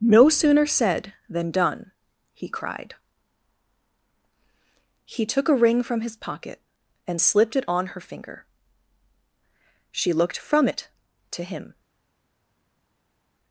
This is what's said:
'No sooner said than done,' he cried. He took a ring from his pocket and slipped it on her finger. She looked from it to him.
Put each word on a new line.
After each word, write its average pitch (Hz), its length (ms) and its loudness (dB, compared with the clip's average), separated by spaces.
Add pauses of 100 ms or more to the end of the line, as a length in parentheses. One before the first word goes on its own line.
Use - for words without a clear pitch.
'No 233 260 8
sooner 294 360 4
said 202 480 -2 (160)
than 170 220 -4
done,' 175 400 -2 (420)
he - 160 -12
cried. - 460 -10 (2000)
He - 220 -4
took 277 200 0
a 302 80 4
ring 233 280 4
from 233 180 -4
his 226 160 -10
pocket - 420 -12 (460)
and 170 160 -6
slipped 220 340 2
it 262 120 -2
on 185 320 -4
her - 20 -12
finger. - 460 -16 (1400)
She - 220 -2
looked 170 260 0
from 294 300 0
it - 240 -4 (420)
to 175 120 -10
him. 175 320 -12 (1700)